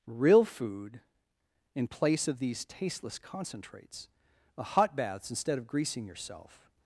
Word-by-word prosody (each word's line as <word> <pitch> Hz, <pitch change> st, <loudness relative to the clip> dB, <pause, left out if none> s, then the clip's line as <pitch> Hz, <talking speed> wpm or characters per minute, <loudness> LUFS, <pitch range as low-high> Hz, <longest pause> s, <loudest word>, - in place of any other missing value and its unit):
Real 140 Hz, -, +8 dB
food, 110 Hz, -, -9 dB, 0.7 s
in 125 Hz, -3 st, -1 dB
place 150 Hz, +6 st, +1 dB
of 145 Hz, -5 st, -2 dB
these 125 Hz, -3 st, -4 dB
tasteless 185 Hz, -2 st, -7 dB
concentrates! 170 Hz, -, -12 dB, 0.5 s
A -, -, -7 dB
hot -, -, +3 dB
baths, 95 Hz, 0 st, -5 dB
instead 140 Hz, +5 st, -2 dB
of 120 Hz, -3 st, -9 dB
greasing 145 Hz, -5 st, -3 dB
yourself! 90 Hz, -, -14 dB
125 Hz, 130 wpm, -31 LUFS, 115-150 Hz, 0.7 s, Real